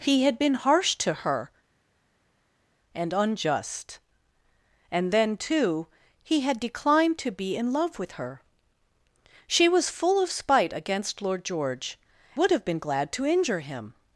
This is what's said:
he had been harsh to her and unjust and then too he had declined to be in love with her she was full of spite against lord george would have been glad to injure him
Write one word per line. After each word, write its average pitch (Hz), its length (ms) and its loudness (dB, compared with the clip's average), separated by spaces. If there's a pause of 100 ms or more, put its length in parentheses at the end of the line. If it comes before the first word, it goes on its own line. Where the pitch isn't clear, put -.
he 277 220 2
had 269 160 2
been 285 160 2
harsh 294 500 2
to 175 80 0
her 135 400 -4 (1400)
and 170 180 -4
unjust 185 840 -2 (960)
and 180 200 -2
then 214 240 2
too 190 520 0 (340)
he 311 200 0
had 254 180 -2
declined 311 580 2
to 247 140 -4
be 190 240 -4
in 240 180 -2
love 330 240 -2
with 175 240 -8
her 131 220 -10 (1040)
she 339 200 4
was 349 220 4
full 381 320 2
of 359 80 0
spite 247 440 2
against 190 460 -4
lord 190 240 -2
george 139 540 -4 (380)
would 370 160 2
have 302 140 2
been 165 140 -2
glad 147 340 -2
to 269 120 -4
injure 294 360 0
him 127 320 -12 (220)